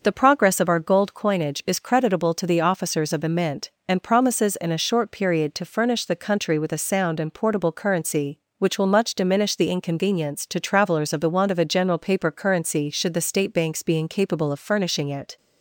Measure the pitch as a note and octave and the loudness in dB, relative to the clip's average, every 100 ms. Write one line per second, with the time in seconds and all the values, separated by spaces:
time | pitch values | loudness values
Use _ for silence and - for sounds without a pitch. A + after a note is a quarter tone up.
0 | G#3+ - C4 C#4+ G3 - F3+ E3+ D#3+ G3 | 0 4 4 6 2 2 0 0 2 2
1 | G3 - G#3 F#3+ D3 C#3+ - F3+ - B3+ | 2 -2 -2 0 -2 -4 -4 -6 0 2
2 | B3 F3 E3+ E3 F3 E3+ E3 F#3 F3 E3 | 2 2 0 0 2 4 2 0 -2 -2
3 | D#3 D#3+ D#3+ E3+ E3 C#3 - _ - F#3 | -2 -2 0 0 -2 -4 -12 _ -2 -2
4 | - A#3 B3+ - G#3 - E3 D#3+ - A#3 | 2 2 2 2 -2 -2 -4 -2 0 0
5 | G#3+ - F#3+ E3 D3+ - E3+ - A#3+ A#3 | -2 -2 0 2 0 -4 -6 -2 0 -2
6 | - E3+ - G3+ - D#3 D#3 D#3 - F#3+ | -2 -6 -2 -2 0 0 0 -4 -2 0
7 | F3+ E3 D#3 - A3 G3+ E3+ - G#3 F3+ | 0 -2 -4 -2 -2 2 -2 0 0 0
8 | D#3 D#3 C#3+ D3 _ _ F#3+ - F#3+ G3+ | 0 -2 -2 -8 _ _ -2 2 4 4
9 | A#3 - F3+ F#3+ G#3 - F3 F3+ - E3 | 2 -2 2 2 0 0 0 0 -2 -2
10 | F#3+ F#3 D3+ D3+ - F3 - G3 G3+ D#3+ | 0 0 -2 -6 -6 -6 0 2 2 0
11 | D3+ D3+ D#3+ F3+ G3+ F3 D#3 F#3 F#3 E3+ | 0 -2 0 2 0 0 0 2 2 0
12 | - F#3+ E3 - G3+ F3+ D#3+ D#3 D3 - | 0 0 0 -2 0 0 0 -2 -2 -2
13 | F#3 E3+ - G3 G3+ F3 D#3+ D#3 - D#3+ | -2 -2 -2 -2 0 0 -2 -2 -2 0
14 | D#3+ - G3 D#3+ D3+ C#3+ - G#3 F3+ - | 0 -2 -2 0 -2 -4 -2 -2 0 -2
15 | C#3+ C#3 - - _ _ | -4 -6 -10 -20 _ _